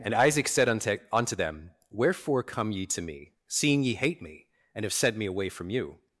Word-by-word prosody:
And - - -2
Isaac 150 -2 +5
said - - +4
unto 110 -3 +1
unto 115 +1 +1
them, 80 +2 -5 0.2
Wherefore 130 - +1
come 115 -3 -4
ye 95 -2 -5
to - - -1
me, 75 -4 -13
seeing 145 -2 +3
ye 125 -2 +1
hate 150 +6 -1
me, 75 -3 -17 0.3
and - - -7
have - - -2
sent 110 - +3
me 110 - -3
away 95 0 -3
from 90 0 -11
you? 130 +4 -5
110 Hz, 215 wpm, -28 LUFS, 90-130 Hz, 0.3 s, Isaac